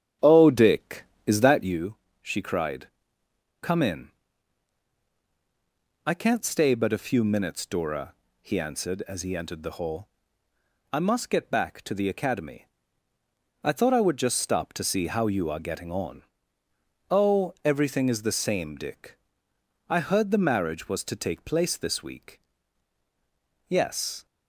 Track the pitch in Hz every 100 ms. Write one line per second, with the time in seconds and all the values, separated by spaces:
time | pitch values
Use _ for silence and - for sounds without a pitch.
0 | _ _ 143 165 160 120 110 73 _ -
1 | - _ - 107 127 147 92 85 90 -
2 | _ _ - 104 - 92 78 65 - _
3 | _ _ _ _ _ _ - 170 127 71
4 | 62 _ _ _ _ _ _ _ _ _
5 | _ _ _ _ _ _ _ _ _ _
6 | 147 170 226 240 - - 147 117 113 104
7 | - 127 107 104 90 - - 90 78 73
8 | 67 _ _ _ - 98 78 - 87 95
9 | - 95 92 90 85 82 80 - 82 80
10 | - _ _ _ _ _ _ _ _ 143
11 | 185 240 - 170 - 117 82 - - 98
12 | 98 - 135 110 78 58 _ _ _ _
13 | _ _ _ _ _ _ 147 151 247 247
14 | 196 139 127 - - 92 76 - 95 98
15 | 82 113 110 98 80 78 80 80 85 92
16 | 82 65 _ _ _ _ _ _ _ _
17 | _ 190 202 202 180 - 147 143 143 139
18 | 131 110 110 - - 101 78 73 69 -
19 | - _ _ _ _ _ _ _ _ 170
20 | 147 196 208 214 170 113 82 82 - 98
21 | - 107 98 82 - 156 175 - 82 -
22 | 73 64 - - _ _ _ _ _ _
23 | _ _ _ _ _ _ _ 180 - -
24 | - - _ _